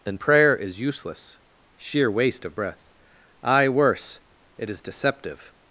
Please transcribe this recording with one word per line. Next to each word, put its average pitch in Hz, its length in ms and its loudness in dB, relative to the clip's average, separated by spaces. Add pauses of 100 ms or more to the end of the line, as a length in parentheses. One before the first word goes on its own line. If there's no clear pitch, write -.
Then 98 140 -6
prayer 147 400 6
is 95 240 -6
useless; - 600 -8 (360)
sheer 139 320 0
waste 117 360 0
of 85 120 -10
breath. - 360 -8 (520)
Aye, 135 260 2
worse, 131 520 0 (380)
it 110 100 -6
is 101 140 -10
deceptive. - 720 -6 (160)